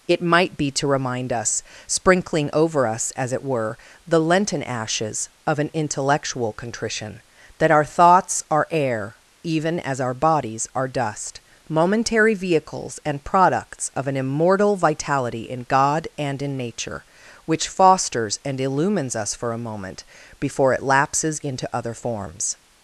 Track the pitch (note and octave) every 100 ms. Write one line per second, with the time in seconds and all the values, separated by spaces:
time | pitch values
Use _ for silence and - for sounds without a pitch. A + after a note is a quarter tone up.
0 | - E3+ F3 E3+ F#3 - C#3+ - C#3+ C3+
1 | C3 B2+ B2+ A#2+ G#2+ - - - - -
2 | G3 F#3 - E3 C#3+ D3+ E3 D#3 A#2 A2
3 | - - B2+ B2+ C#3 B2 A2 A#2 - -
4 | - E3 D#3+ F#3 G#3 D#3 - A#2+ A2 -
5 | G#2+ A2 - _ - D3 D3 D#3+ D3+ -
6 | C3+ D3+ - C3 A2+ - A#2+ G#2+ A2+ -
7 | G#2+ A2 _ _ - - D#3+ D3+ C#3+ -
8 | F3 F3+ - - - D3+ - E3 C3+ A2+
9 | G#2 - _ _ E3+ D#3+ D#3+ E3+ C3+ C3
10 | B2+ B2+ D#3+ D#3 A#2+ A2 - B2+ C3 C3
11 | A2 G#2+ - - _ _ - D#3 E3+ G#3+
12 | A3+ A3+ A3 G#3 F#3 D#3 - C3+ A#2 -
13 | D3+ C#3+ - F#3+ F3 A#2+ - - - -
14 | C3+ C3+ C3 C#3+ E3+ F#3+ G#3 G3+ E3 D3+
15 | - C#3 A#2+ A2+ - B2 A#2+ C3+ C#3 D3+
16 | D#3+ - C#3+ C3+ C#3+ C3+ A#2+ - - C#2+
17 | _ _ - - - D#3+ - - F#3+ F#3
18 | - B2 A2 - C#3+ C3 C3+ C#3 F3+ G3+
19 | C3 A#2 G#2 - A#2+ A2+ A#2 G#2+ F#2+ -
20 | - - - - C#3+ - C3+ A#2+ C3 C3+
21 | D3 - D#3+ D3 C#3+ B2+ A#2+ A#2+ A#2 A2+
22 | B2 A2 G2 F#2+ - - _ _